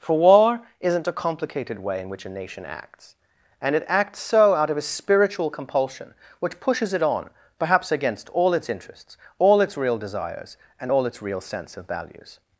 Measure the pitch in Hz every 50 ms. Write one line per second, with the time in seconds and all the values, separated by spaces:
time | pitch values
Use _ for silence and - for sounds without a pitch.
0 | - - 160 156 165 180 196 208 220 226 240 233 233 - _ _ - 180 175 175
1 | 165 180 170 - - 170 165 156 160 - - 143 123 - 117 98 95 98 95 95
2 | 92 95 98 95 - 98 95 95 92 95 - 95 90 71 80 - - _ - _
3 | - - _ _ _ _ _ _ _ _ _ _ 131 139 147 - - - 175 196
4 | 208 202 - - - - - 220 214 208 185 151 151 151 147 147 147 - - -
5 | - - 202 196 208 196 - - 170 151 - - 139 - - 139 135 131 - -
6 | - - _ _ - - - _ - 175 - - - 269 247 - 233 190 190 175
7 | 165 147 123 95 - - _ _ _ _ _ _ 170 160 185 175 - - 156 139
8 | 139 123 107 - - - - 175 175 185 175 156 - - 110 92 - - - -
9 | - _ - _ - - _ _ 175 196 208 208 196 - - 147 135 127 117 110
10 | 104 98 98 98 85 85 - - - - - _ _ _ _ _ 131 131 139 135
11 | 127 120 - - 107 101 98 95 - - - 95 80 - - - 87 - 87 85
12 | 82 78 - - - - - _ _ _ _